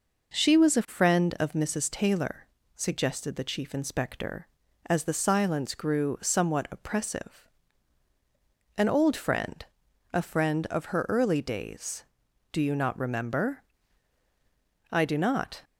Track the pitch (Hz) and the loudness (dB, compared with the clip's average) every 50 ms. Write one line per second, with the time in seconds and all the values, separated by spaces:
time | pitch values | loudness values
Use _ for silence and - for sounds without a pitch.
0 | _ _ _ _ _ _ - - - 294 311 320 320 311 - 240 - - - - | _ _ _ _ _ _ -4 0 4 6 8 8 8 6 6 2 0 -2 2 4
1 | 185 175 175 175 175 175 - - 156 156 - 156 151 151 - 156 - - - - | 4 6 6 6 4 2 0 -2 -2 -2 0 -2 -2 0 -2 -4 -4 -4 -4 -2
2 | 208 202 202 180 143 - - - - _ _ _ _ _ _ - - - 165 - | 0 0 2 0 -2 -4 -6 -10 -16 _ _ _ _ _ _ -6 -4 -4 -2 0
3 | - 131 - - - 151 139 - 135 - - - 135 - - 139 139 - - 143 | -2 -2 -2 -4 -8 -6 -6 -6 -6 -6 -6 -8 -8 -6 -6 -6 -6 -4 -4 -4
4 | 127 - - _ - - - - - _ _ _ _ _ _ _ _ - 170 156 | -4 -4 -6 _ -8 -8 -8 -10 -14 _ _ _ _ _ _ _ _ 0 0 0
5 | - - 156 - - 202 196 202 202 190 160 147 131 - - - - 151 151 147 | 0 -2 -4 0 0 2 2 2 2 2 0 -2 -2 -4 -8 -6 -2 -2 0 0
6 | 147 143 127 - - - - 190 175 170 156 143 - - - - _ - - 214 | 0 -2 -2 -4 -4 0 2 2 2 2 0 -2 -2 -4 -12 -14 _ -4 -4 -2
7 | 214 - - - - - - - _ _ _ _ _ _ _ _ _ _ _ _ | -2 -2 -8 -8 -8 -10 -18 -20 _ _ _ _ _ _ _ _ _ _ _ _
8 | _ _ _ _ _ _ _ _ _ _ _ _ _ _ _ - 208 214 - 285 | _ _ _ _ _ _ _ _ _ _ _ _ _ _ _ 0 2 2 4 4
9 | 311 320 - - - - - 57 - - - - - _ _ _ _ _ _ _ | 4 4 2 0 -2 -2 -2 -2 -2 -6 -10 -16 -20 _ _ _ _ _ _ _
10 | _ _ - 175 175 - - 165 156 156 151 156 160 - - 165 - - - 170 | _ _ -4 -4 -4 0 0 0 2 2 0 0 -2 -2 -4 -6 -4 -2 -2 -2
11 | - - 202 240 254 214 165 143 139 - 113 98 60 55 53 - - - - - | -2 0 0 2 2 2 2 0 0 -2 -6 -4 -6 -10 -12 -12 -10 -10 -10 -12
12 | - _ _ _ _ _ _ _ _ _ - 156 147 143 143 143 139 127 - - | -14 _ _ _ _ _ _ _ _ _ -2 -2 0 0 0 0 -2 -2 -2 -2
13 | 131 123 123 117 120 117 123 139 190 262 277 - _ _ _ _ _ _ _ _ | -4 -2 -2 -4 -4 -2 -2 -2 -2 -2 -4 -8 _ _ _ _ _ _ _ _
14 | _ _ _ _ _ _ _ _ _ _ _ _ _ _ _ _ _ _ - 165 | _ _ _ _ _ _ _ _ _ _ _ _ _ _ _ _ _ _ 0 0
15 | 160 139 147 147 175 233 277 208 - - - - - _ _ | 2 2 2 0 2 2 0 0 -4 -6 -10 -20 -20 _ _